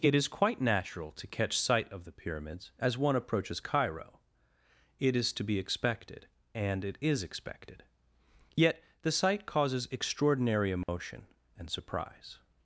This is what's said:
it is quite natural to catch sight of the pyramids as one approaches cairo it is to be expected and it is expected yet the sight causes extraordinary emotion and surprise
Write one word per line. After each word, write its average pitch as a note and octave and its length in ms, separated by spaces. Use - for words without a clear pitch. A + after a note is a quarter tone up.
it C#3+ 140
is C#3+ 120
quite - 320
natural F#2 520
to - 160
catch - 300
sight A2+ 340
of F2+ 140
the E2+ 60
pyramids D#2 680
as B2 180
one C#3 180
approaches G2+ 440
cairo G2 600
it C3 160
is A#2+ 180
to - 100
be G#2 160
expected - 680
and G2 280
it G2 180
is C#3+ 200
expected - 640
yet D#3+ 260
the D#3+ 80
sight G3 340
causes C3 460
extraordinary A#2+ 800
emotion F2+ 560
and E2 140
surprise - 720